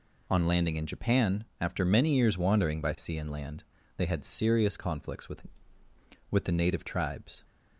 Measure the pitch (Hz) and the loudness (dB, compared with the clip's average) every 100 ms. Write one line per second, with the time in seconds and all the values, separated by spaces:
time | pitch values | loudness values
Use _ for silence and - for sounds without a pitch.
0 | _ _ _ 92 85 87 85 80 78 - | _ _ _ 2 2 2 2 -2 -4 -4
1 | - 127 104 98 - _ 87 - 90 104 | 0 2 2 0 -6 _ -4 0 2 4
2 | 160 139 117 87 90 107 85 78 76 80 | 4 4 2 2 2 2 2 0 -2 -4
3 | - 80 76 73 71 76 - _ _ - | -4 -4 -4 -6 -8 -10 -14 _ _ -4
4 | 87 82 - - 113 117 104 - 92 76 | -2 0 0 0 2 4 2 0 -4 -4
5 | - 69 - 76 - - - - - - | -6 -10 -10 -12 -12 -18 -20 -20 -20 -20
6 | _ - - 101 - 85 87 85 - 92 | _ -20 -2 -2 0 2 2 0 -4 -4
7 | 76 71 - - - _ _ | -2 -4 -14 -20 -20 _ _